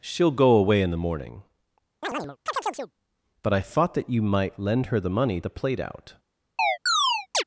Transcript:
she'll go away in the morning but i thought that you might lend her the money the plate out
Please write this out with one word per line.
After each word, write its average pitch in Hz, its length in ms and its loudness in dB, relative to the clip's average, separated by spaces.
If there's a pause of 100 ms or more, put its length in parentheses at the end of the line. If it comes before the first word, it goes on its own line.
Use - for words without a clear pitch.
she'll - 280 0
go 127 220 6
away 101 280 6
in 92 80 2
the 85 80 -2
morning 80 460 -6 (2000)
but 110 100 0
i 98 100 2
thought 156 340 0
that - 160 -4
you 117 120 0
might 98 380 0
lend 110 280 0
her 113 120 0
the 90 100 -2
money 101 320 0
the - 80 -8
plate 131 300 -4
out - 340 -12 (1300)